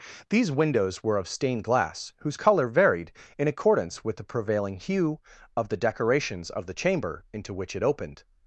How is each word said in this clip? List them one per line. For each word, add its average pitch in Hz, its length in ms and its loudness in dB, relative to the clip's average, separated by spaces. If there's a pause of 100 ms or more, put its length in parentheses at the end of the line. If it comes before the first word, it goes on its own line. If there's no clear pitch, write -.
(300)
These 220 180 4
windows 127 540 2
were 107 140 2
of 95 100 -2
stained 127 360 -2
glass 101 580 0
whose 147 140 -4
color 175 360 4
varied 117 420 4 (260)
in 143 120 2
accordance 143 560 0
with 110 120 -2
the - 60 -14
prevailing 104 540 -2
hue 160 420 -2 (380)
of 117 140 -2
the 107 60 -2
decorations 113 760 0
of 98 160 -8
the 123 80 -10
chamber 117 580 -2
into 107 200 -10
which 92 220 -8
it 95 80 -2
opened. 101 400 -2 (240)